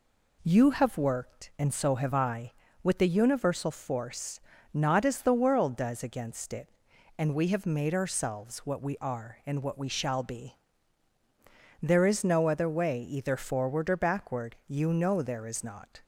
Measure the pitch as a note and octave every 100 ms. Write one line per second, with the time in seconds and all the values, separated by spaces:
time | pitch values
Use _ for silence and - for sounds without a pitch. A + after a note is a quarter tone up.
0 | _ _ _ _ E3 F#3+ C#4 B3+ C4 -
1 | C#3 B2 - _ - - C#3+ - D3 B2+
2 | C3+ C3+ B2+ A#2 A#2+ - _ _ F3 F#3
3 | F3+ F3+ A#3+ C#4 F3+ E3+ D#3+ - - B2+
4 | A#2+ - - - - - _ D3 D3+ F3
5 | C#4 B3+ B3 B3 B3+ C4+ D#3 B2 B2 A#2+
6 | B2 B2+ A2+ - - A2+ - _ _ _
7 | _ - D#3 C#3+ F3 G3+ F3+ D3+ D3 F3+
8 | F#3+ - B2+ G#2+ A2 - - C#3 C#3 C#3
9 | C#3 A#2+ A#2 - - C#3+ C#3 - C3+ -
10 | D3 C3 B2 A#2+ B2+ _ _ _ _ _
11 | _ _ _ _ - - - _ D#3 F3
12 | F#3 G#3 F#3 E3 D#3+ D3+ E3+ D#3 E3+ B2
13 | A#2+ C#3 C#3+ C3 - C3 C3 D3+ D#3+ F#3
14 | F3 G3 - B2 A#2 - - C#3+ D#3+ E3
15 | F3 G3+ B2 A#2 A2+ A2+ A2+ G2+ - -